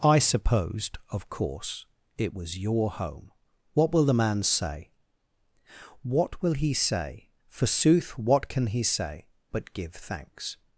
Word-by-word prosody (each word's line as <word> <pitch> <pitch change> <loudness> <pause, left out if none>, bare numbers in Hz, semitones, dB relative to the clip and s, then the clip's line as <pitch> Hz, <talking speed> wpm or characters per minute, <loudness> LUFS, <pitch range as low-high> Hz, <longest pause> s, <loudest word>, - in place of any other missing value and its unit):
I 150 0 +6
supposed, 110 - +2
of - - -9
course, - - -7 0.3
it - - -5
was 85 -2 -8
your 110 +3 -2
home. 90 -8 -11 0.4
What 160 +1 +2
will 165 -2 +3
the 140 -2 +2
man 110 -3 0
say?" - - +3 1.1
"What 140 +7 -2
will 175 -3 -1
he 150 0 -2
say? 130 - 0 0.2
Forsooth 160 -6 +4
what 135 +4 +1
can 130 -4 -3
he 120 +3 -4
say 95 - +2 0.2
but - - -8
give 85 -4 -10
thanks?" 90 - -10
120 Hz, 140 wpm, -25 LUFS, 105-150 Hz, 1.1 s, I